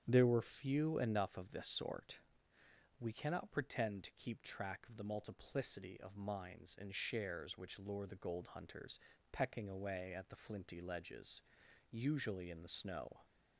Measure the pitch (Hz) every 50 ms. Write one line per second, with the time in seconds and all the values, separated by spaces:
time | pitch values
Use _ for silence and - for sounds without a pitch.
0 | _ - 120 127 123 120 120 117 - - - - - 135 135 147 156 160 160 -
1 | 127 113 107 104 98 - - - 92 98 - - - - - - - - - -
2 | - - - - - _ - - _ _ _ - - - - - - _ _ _
3 | 120 113 110 - - 147 165 185 - 208 - 151 131 - - - 113 107 101 98
4 | - - _ - - 123 113 - - - - - 104 95 92 - - - 117 110
5 | 104 104 104 104 - - 98 - - - - 139 135 - - 101 95 92 98 -
6 | - 95 101 101 101 104 104 95 90 90 90 85 85 87 - - 101 98 98 -
7 | - - - 113 104 95 87 82 73 - - - 92 90 - - 98 101 101 101
8 | 101 95 92 87 - 92 87 90 87 - - 87 87 - - - - - 104 -
9 | - - - _ _ _ - - 135 - - 120 104 98 95 95 98 101 95 92
10 | 92 92 90 92 92 - 107 - - - 107 101 92 - 85 85 87 90 87 85
11 | 82 - - 57 50 - - - _ - - - - - - - _ _ - 113
12 | 120 143 156 139 123 117 101 92 90 87 85 82 85 87 - - - 101 90 78
13 | 60 - - - - _ _ _ _ _ _